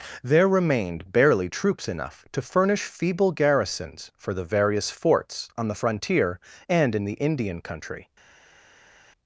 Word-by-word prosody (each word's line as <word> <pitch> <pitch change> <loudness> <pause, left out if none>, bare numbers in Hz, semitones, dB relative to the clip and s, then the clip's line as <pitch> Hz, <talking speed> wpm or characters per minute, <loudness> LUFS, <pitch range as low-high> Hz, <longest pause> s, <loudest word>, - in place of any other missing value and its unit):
There 155 +9 +5
remained 115 - 0
barely 90 -1 +5
troops 195 - -2
enough - - -8
to - - -4
furnish 195 +2 +1
feeble 185 +2 0
garrisons 145 -2 0
for 100 - -6
the 95 -1 -6
various 105 +2 +1
forts - - 0
on 115 -1 -3
the 105 - -4
frontier 100 -6 -1 0.3
and 155 -10 +3
in 105 -1 -2
the 105 - -5
Indian 120 - -3
country. - - -11
120 Hz, 135 wpm, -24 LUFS, 100-170 Hz, 0.3 s, There